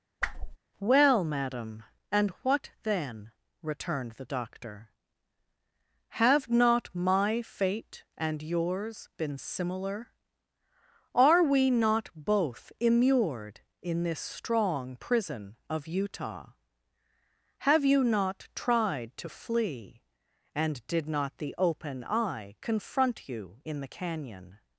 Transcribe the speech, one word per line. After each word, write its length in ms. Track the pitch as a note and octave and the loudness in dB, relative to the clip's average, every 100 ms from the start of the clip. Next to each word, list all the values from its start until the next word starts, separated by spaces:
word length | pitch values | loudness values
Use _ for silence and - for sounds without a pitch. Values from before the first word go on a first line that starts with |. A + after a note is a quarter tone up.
| _ _ - - - - _ _ | _ _ -6 -4 -6 -8 _ _
'Well, 420 | G3 C4+ C#4+ A#3+ | 2 6 6 4
madam, 600 | D#3+ C#3+ C3+ B2 A2 A2 - _ _ | 2 -2 -2 -4 -8 -10 -16 _ _
and 200 | G#3 G#3 - | 0 0 -2
what 280 | C4 C#4 - _ | 0 0 -2 _
then?' 480 | G#3+ G3 C#3 A2 G#2 _ _ _ | -2 -2 -2 -8 -14 _ _ _
returned 500 | D#3 D3 - C#3+ B2 | -6 -6 -4 -4 -4
the 120 | - | -8
doctor. 640 | C3+ C3+ A#2 - A2+ G#2 A2 _ _ _ _ _ _ _ _ _ _ _ _ | -6 -6 -6 -10 -12 -12 -18 _ _ _ _ _ _ _ _ _ _ _ _
'Have 400 | - A#3 C#4+ A#3 | 0 4 4 2
not 400 | A#3 A#3+ A#3 - | 4 4 2 -2
my 500 | F3 F3+ F#3+ G#3 A3+ | -4 0 2 0 -2
fate 600 | A#3 - F#3+ G#3 - - _ - | -6 -4 -2 -2 -10 -20 _ -6
and 260 | D#3 D3+ | -4 -4
yours 680 | D#3 E3+ E3+ F#3 A3 A3 - - | -2 -2 0 -4 -6 -12 -18 -6
been 220 | D3+ C#3 | -6 -6
similar? 760 | - - F3 F#3 F#3+ G#3 A#3 _ _ _ _ _ _ _ _ _ _ | -8 -4 -4 -4 -6 -8 -12 _ _ _ _ _ _ _ _ _ _
Are 280 | - C4+ F4 | 6 8 8
we 280 | D#4 C4+ C4 | 6 6 4
not 380 | A#3+ A3 A3 - | 4 4 2 -2
both 580 | D#3+ D3 G#3 D3+ A2+ - - | -8 2 2 2 -4 -18 0
immured 800 | A#3 A#3 B3+ C4+ F#3 A#2+ G#2 - _ _ | 4 6 6 4 2 -2 -8 -14 _ _
in 220 | F3 E3+ | -4 0
this 180 | E3+ D#3+ | 0 -4
strong 760 | - - - A3+ G3+ D3 B2+ B2+ | -8 -12 -2 2 2 0 -4 -10
prison 600 | - A#3+ - A#2+ G2 A2 _ | 0 0 0 -8 -8 -16 _
of 180 | D#3 D3+ | -6 -2
Utah? 680 | F3+ G3 - B2+ F2+ - _ _ _ _ _ _ _ _ _ _ _ | -4 -4 -4 -6 -6 -12 _ _ _ _ _ _ _ _ _ _ _
Have 260 | C4+ D#4 | 2 4
you 180 | C#4 C#4 | 6 4
not 460 | B3 G#3+ F#3+ G3 - | 4 2 0 -4 -14
tried 640 | - - A#3+ G#3+ C#3+ A#2+ - | -6 0 0 0 -2 -6 -10
to 120 | - | -12
flee, 720 | - - A#3 G#3+ B2+ G#2 - _ _ _ _ _ | -12 -4 -2 -2 -6 -12 -20 _ _ _ _ _
and 300 | D3+ D#3+ C3 - | -2 -2 -2 -2
did 200 | E3 D3+ | -2 0
not 300 | D3+ C#3 _ | -2 -4 _
the 160 | C#3+ - | -8 0
Open 460 | F3 D#3+ D3+ C3 | 0 0 -6 -8
Eye 540 | - A3 G#3+ B2 G2+ - | -4 -2 -2 -4 -10 -10
confront 680 | - A3 - - B3+ - - | -4 -4 -2 0 0 -2 -8
you 340 | A#2 F#2 A2 | -8 -8 -12
in 180 | D#3 D3 | -8 -6
the 80 | C3+ | -6
canyon? 760 | - F3+ E3 C3+ F#2+ F#2 G2+ _ | -8 -6 -6 -8 -12 -16 -20 _